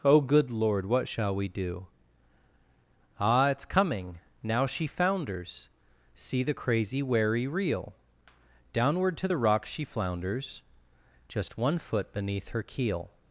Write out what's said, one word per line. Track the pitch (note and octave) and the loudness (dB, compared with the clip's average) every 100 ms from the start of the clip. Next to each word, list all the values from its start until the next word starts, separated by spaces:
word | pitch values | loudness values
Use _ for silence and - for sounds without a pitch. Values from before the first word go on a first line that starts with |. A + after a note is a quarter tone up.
Oh, | C#3 D3+ | 6 4
good | C3 D3 B2+ | 6 2 2
Lord, | A2+ A2 G2+ F#2+ | 0 2 0 0
what | B2+ A#2+ | -2 0
shall | - G2+ G2 | -2 -2 0
we | G2 | -4
do!" | G2 F#2 F2 F#2 _ _ _ _ _ _ _ _ _ _ _ _ - | -4 -4 -6 -12 _ _ _ _ _ _ _ _ _ _ _ _ -2
Ah, | G#2 B2 C#3 | 2 4 2
it's | C#3 - | 0 0
coming! | F#3 G3 G#2+ F2+ E2+ _ _ | 0 0 -2 -6 -14 _ _
Now | A2 A2+ C3+ | -2 0 -2
she | - D#3 | -4 -6
founders! | - F3+ G3 B2+ F#2 F2 - - _ _ _ _ - | -2 -2 -2 -6 -8 -10 -16 -18 _ _ _ _ -12
See | - B2+ | -4 -2
the | B2+ | -2
crazy | - - A2+ G#2 C3 | -4 0 0 0 -4
wherry | C3+ A#2 G#2+ A2+ C3 | 0 2 2 0 -2
reel! | E3+ F#3+ G2 - - _ _ _ _ _ _ _ | -2 -2 -2 -6 -16 _ _ _ _ _ _ _
Downward | A#2 B2+ F3 F#3 E3+ | 0 0 2 -2 4
to | |
the | F#3 E3 | 4 6
rocks | A2+ G#2+ - | 6 6 2
she | - | -8
flounders | D3+ A#2 F#2 F2 F#2 A#2 - - _ - _ _ _ _ _ | -4 -2 0 0 -2 -2 -6 -14 _ -20 _ _ _ _ _
Just | A2 F#2+ - | -4 -4 -2
one | B2 E3+ | 0 0
foot | - G#2+ - | -2 -4 -2
beneath | G#2+ G2+ G2+ - | -6 -4 -4 -4
her | A#2 | -8
keel! | - - A#2+ F2 F2 _ _ | -6 -4 -2 -2 -8 _ _